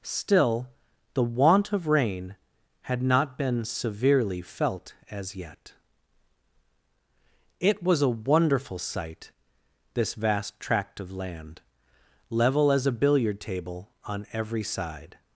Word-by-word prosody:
Still, 125 - +2 0.4
the 130 - +2
want 150 - +5
of 195 -6 -2
rain 100 -11 +1 0.5
had 125 0 -3
not 130 +1 +2
been 125 -4 -1
severely 115 -3 +1
felt 90 - -4
as 100 -1 -8
yet. 90 -5 -13 1.9
It 205 +1 +2
was 175 -4 +3
a 140 - +4
wonderful 135 - +2
sight, 85 -2 -7 0.6
this - - -1
vast 105 -1 -2
tract - - -2
of 95 -2 -9
land, 85 -5 -9 0.7
level 130 +6 +4
as 140 -1 +2
a - - +3
billiard 120 -5 +2
table 90 -1 -7 0.2
on 105 0 -6
every 110 0 -3
side. 85 -8 -6
115 Hz, 115 wpm, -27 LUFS, 95-140 Hz, 1.9 s, want